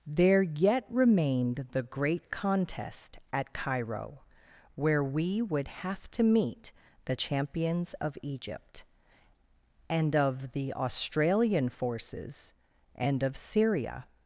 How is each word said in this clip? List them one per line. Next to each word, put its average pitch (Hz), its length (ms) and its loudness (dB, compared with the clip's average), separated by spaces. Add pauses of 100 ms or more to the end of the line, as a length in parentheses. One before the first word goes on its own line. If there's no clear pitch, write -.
There 180 360 4
yet 190 480 2
remained 143 800 4
the 131 120 -2
great 143 480 -2
contest - 880 -4 (120)
at 135 220 -4
Cairo, 117 680 -6 (540)
where 147 280 2
we 160 380 0
would 156 260 -2
have - 440 -10
to - 120 2
meet 220 480 2 (340)
the 131 100 -2
champions 165 840 -2
of 151 280 -6
Egypt, - 640 -10 (1040)
and 156 260 2
of 135 360 0
the 135 220 -4
Australian 160 960 0
forces, - 840 -8 (420)
and 131 280 0
of 135 140 -2
Syria. 139 720 0 (180)